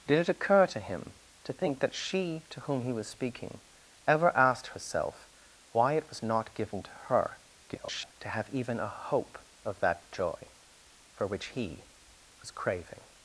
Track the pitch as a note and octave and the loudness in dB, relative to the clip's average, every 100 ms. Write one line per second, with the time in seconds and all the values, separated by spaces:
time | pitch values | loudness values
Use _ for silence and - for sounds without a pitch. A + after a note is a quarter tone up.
0 | - D3+ F3 E3+ - G3 F3+ A2+ F#2+ F2+ | 4 4 4 0 6 6 6 2 -6 -8
1 | - - - - - B2 F3+ C3+ C#3 - | -8 -18 -20 -14 -10 -2 -2 0 0 -2
2 | - F#3+ F3+ D#3+ - - C3+ C3+ B2 A#2 | -4 -2 -2 -6 -10 -12 -2 -2 0 -4
3 | G#2+ - B2+ - - - - - - - | -6 -4 -4 -4 -12 -12 -18 -20 -20 -4
4 | - D#3 E3+ - C3 B2 - - - E2 | 2 6 6 6 6 4 -6 -12 -4 -2
5 | - - - - - - - A2+ B2+ D#3 | -2 -6 -20 -20 -20 -20 -2 2 4 2
6 | D3+ - A2+ A2+ A2+ - G#2+ G2 - - | -2 -6 0 0 0 -6 -4 -6 -10 -16
7 | - A#2+ - - - - - - - - | 2 2 2 -6 -20 -20 -12 -12 -8 -10
8 | - - G#2 A2 G#2+ C3+ B2 A#2 G#2 - | -12 -12 -6 -6 -4 -4 -2 -4 -4 -6
9 | - C#3 - - - - A2 F#2+ F#2 E2+ | 0 0 -2 -14 -20 -10 -8 2 2 2
10 | - - F2+ - - - - - - - | -6 -2 -2 -2 -14 -20 -20 -20 -20 -20
11 | - - G2 G2 - C3+ G2+ C2+ - - | -20 -6 -4 -4 -6 -4 -6 -6 -16 -20
12 | - - - - - - - F#2 E2 - | -20 -20 -20 -20 -16 -4 -4 -4 -8 -18
13 | - - | -20 -20